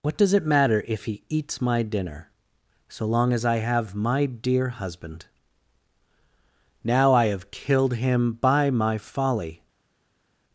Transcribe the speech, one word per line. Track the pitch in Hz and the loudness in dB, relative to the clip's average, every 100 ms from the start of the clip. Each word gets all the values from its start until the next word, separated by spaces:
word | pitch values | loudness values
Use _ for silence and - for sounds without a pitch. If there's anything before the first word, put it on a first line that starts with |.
What | 147 - | -4 2
does | 196 | 2
it | 196 | 4
matter | 156 147 135 107 - | 4 4 4 2 0
if | 110 | -6
he | - 104 _ | -4 -8 _
eats | 156 147 - | -4 -4 -4
my | 123 117 | 0 0
dinner, | 110 104 90 76 - _ _ _ _ _ _ | 0 -2 -4 -8 -18 _ _ _ _ _ _
so | - | -6
long | 107 117 123 | 0 2 2
as | 120 | 2
I | 120 117 | 0 0
have | 113 120 107 | 0 -2 -2
my | 101 110 139 | -4 -2 0
dear | 143 120 127 127 127 | -2 -2 -2 0 0
husband? | 120 95 82 80 80 - _ _ _ _ _ _ _ _ _ _ _ _ _ _ _ | -4 -8 -8 -14 -14 -18 _ _ _ _ _ _ _ _ _ _ _ _ _ _ _
Now | 113 123 135 | -2 2 4
I | 123 113 | 4 4
have | 98 - | -2 -8
killed | - - 135 135 | -12 0 2 2
him | 117 127 123 120 113 | 0 0 2 0 2
by | 131 143 143 | 2 2 2
my | 123 110 110 | 0 0 -2
folly." | - - 135 117 82 80 _ _ _ _ _ _ _ _ _ | -6 -4 -2 -2 -4 -10 _ _ _ _ _ _ _ _ _